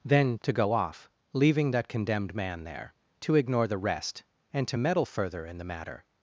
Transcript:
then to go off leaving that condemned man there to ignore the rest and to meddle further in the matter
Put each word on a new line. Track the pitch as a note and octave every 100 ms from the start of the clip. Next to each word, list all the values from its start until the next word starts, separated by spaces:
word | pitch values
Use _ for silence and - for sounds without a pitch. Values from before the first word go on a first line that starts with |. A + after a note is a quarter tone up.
then | A#2 C#3+ C3 A#2
to | -
go | A#2 G#2
off | A2+ F2 - - _ _
leaving | C3 D3 D3+ C#3+
that | B2 -
condemned | A#2 G#2 G#2+ G2
man | G2 F#2 E2+
there | D#2+ D2 A2 _ _ _
to | -
ignore | D#3 B2+ B2 A2+
the | G2+
rest | G2 E2 - - _ _ _
and | C#3+ C3
to |
meddle | A2+ C#3 F3+
further | C#3 - F#2+ F2
in | E2 F2
the |
matter | F2 E2+ D#2+ - _ _